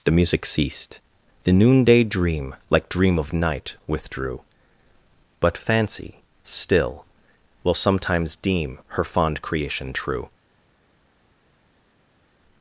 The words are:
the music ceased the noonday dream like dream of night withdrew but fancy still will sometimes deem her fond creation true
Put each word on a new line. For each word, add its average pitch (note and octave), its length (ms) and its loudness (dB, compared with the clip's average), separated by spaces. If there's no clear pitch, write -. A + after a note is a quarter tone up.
the E2 80 2
music E2+ 360 2
ceased - 520 -4
the F2+ 100 2
noonday A#2+ 500 6
dream E2+ 520 -2
like - 180 2
dream F2+ 300 2
of D2+ 140 -4
night E2 420 -4
withdrew C2+ 560 -8
but E2+ 200 0
fancy - 640 -4
still D2 600 -2
will F2 100 2
sometimes F2+ 600 0
deem E2 420 -4
her F#2 120 -4
fond D#2+ 380 -2
creation C#2+ 520 -6
true - 360 -6